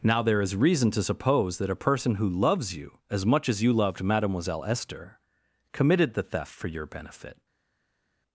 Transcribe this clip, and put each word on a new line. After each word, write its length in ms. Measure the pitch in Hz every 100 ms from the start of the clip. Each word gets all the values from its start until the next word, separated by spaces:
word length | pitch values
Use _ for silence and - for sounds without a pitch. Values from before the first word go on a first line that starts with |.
"Now 200 | 110 117
there 180 | 113 107
is 140 | 98
reason 340 | 98 147 165 117
to 120 | 104
suppose 560 | 98 98 131 139 92 -
that 120 | 95
a 60 | 95
person 400 | - 135 127 101
who 120 | 104
loves 460 | 87 123 190 101
you 260 | 85 71 _ _
as 160 | 104 95
much 240 | 147 135
as 120 | 104
you 120 | 117
loved 280 | 113 101 90
Mademoiselle 640 | 95 107 104 95 82 80
Esther 560 | 78 123 - 80 92 - _ _ _ _ _
committed 400 | - 135 175 147
the 80 | 107
theft 300 | - 85 73
for 160 | - 90
your 180 | 78 76
benefit. 540 | 76 71 - - - _ _ _ _ _ _ _ _ _